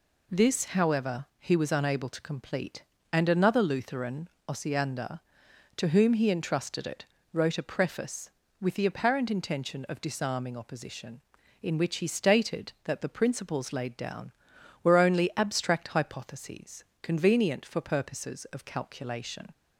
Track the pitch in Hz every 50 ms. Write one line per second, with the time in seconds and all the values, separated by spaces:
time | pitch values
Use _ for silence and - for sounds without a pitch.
0 | _ _ _ _ _ _ 196 175 220 262 254 - - - - 185 175 160 151 139
1 | 131 135 123 123 139 _ _ _ - - 180 165 156 143 165 147 143 143 139 135
2 | 135 123 - - - - 147 131 - - - 131 - - - - - _ _ _
3 | _ _ - 165 170 170 170 175 185 214 220 254 208 156 139 131 120 - - 127
4 | 123 120 127 147 165 - _ _ _ - 131 - - 156 143 143 143 139 131 123
5 | 113 - 160 165 _ _ _ _ _ _ - - _ _ _ - - 165 147 202
6 | 220 233 240 214 226 214 185 165 156 - 156 139 - - - - - - - -
7 | - _ _ _ _ _ - 160 160 165 165 - 147 - - - 190 165 - -
8 | - - - - - - _ _ _ _ _ _ 190 185 - - 196 190 - -
9 | - 233 262 277 254 226 220 190 - - 160 135 135 - - - 165 - 156 -
10 | - 156 - - 151 135 131 127 127 127 123 120 113 - 135 117 113 - - -
11 | - 117 113 - _ _ _ _ _ _ _ _ - 180 160 156 170 175 - -
12 | 180 160 - - - 196 202 233 220 - - - - - - _ _ - 143 -
13 | - 147 _ - 220 247 240 - 196 - 165 139 127 - - 131 123 127 120 -
14 | 127 - 107 110 110 123 _ _ _ _ _ - - - - _ _ 170 175 175
15 | 180 180 180 175 175 175 - - - 202 - - - - 170 160 - - - 160
16 | 143 - - 135 127 - - - - - - - - - - - - _ _ _
17 | - - 165 156 160 196 226 240 220 170 127 - - - - 165 - - 160 143
18 | 131 - - - - 131 131 - - - - 135 - - - 131 123 _ - -
19 | 127 123 120 120 - - - - - - - _ _ _ _